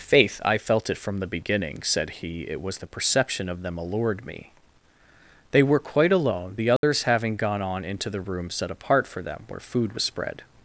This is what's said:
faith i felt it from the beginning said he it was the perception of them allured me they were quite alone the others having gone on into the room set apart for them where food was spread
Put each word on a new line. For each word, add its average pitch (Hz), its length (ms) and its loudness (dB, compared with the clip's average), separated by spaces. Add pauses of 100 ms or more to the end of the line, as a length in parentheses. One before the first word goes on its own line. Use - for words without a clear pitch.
faith 135 380 4
i 107 140 2
felt 113 320 2
it 92 80 -2
from 98 220 -6
the 95 80 -4
beginning 92 560 -4
said - 260 0 (120)
he 82 280 -6
it 76 100 -6
was 92 200 -8
the 90 80 -12
perception - 600 -2
of 90 140 -6
them 87 160 -6
allured 98 480 -2
me - 240 -14 (1000)
they 143 100 8
were 139 180 6
quite 160 320 2
alone 104 440 0
the 113 160 0
others 139 320 2
having 113 320 2
gone 104 260 0
on 92 240 -2
into 98 240 -4
the 101 120 -4
room 90 280 -4
set 87 220 -4
apart 131 380 2
for - 140 -8
them 78 260 -8
where 95 120 -10
food 113 340 -2
was - 120 -4
spread - 380 -6 (220)